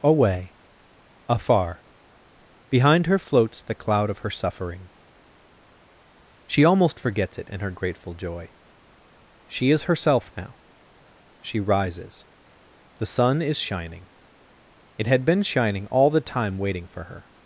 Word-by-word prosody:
Away, 105 - +3 0.7
afar 100 -6 +1 0.9
behind 145 +7 +6
her 195 +3 +3
floats 115 - +1
the 110 - -7
cloud 105 -1 0
of 100 - -6
her - - -6
suffering. 90 0 -6 1.6
She 145 - +5
almost 175 -2 +4
forgets 105 -6 -3
it - - -11
in 100 - -9
her 100 0 -5
grateful 90 -1 -8
joy. 85 -1 -10 0.9
She 130 +3 0
is 155 -1 +3
herself 150 -7 +1
now. - - -13 0.8
She 110 - -5
rises. 95 -4 -2 0.7
The - - -4
sun 130 +6 +2
is 150 -2 -1
shining. 85 -1 -6 0.9
It 110 - -3
had 130 +1 +3
been 180 +5 +3
shining 110 - 0
all 135 +5 +5
the 160 +1 +2
time 105 -9 -4
waiting 95 -3 -4
for - - -13
her. - - -18
110 Hz, 130 wpm, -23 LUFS, 95-140 Hz, 1.6 s, behind